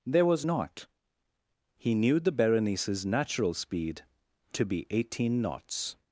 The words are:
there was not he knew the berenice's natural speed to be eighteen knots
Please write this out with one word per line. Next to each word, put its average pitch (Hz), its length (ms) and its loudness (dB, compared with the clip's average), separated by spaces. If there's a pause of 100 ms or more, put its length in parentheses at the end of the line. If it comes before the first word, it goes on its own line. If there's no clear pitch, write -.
there 165 200 4
was 160 220 2
not 160 420 -4 (880)
he 117 180 0
knew 120 260 4
the 165 100 2
berenice's 110 760 2
natural 107 480 0
speed 82 500 -6 (500)
to - 120 0
be 95 260 -4
eighteen 120 520 -2
knots - 560 -8 (140)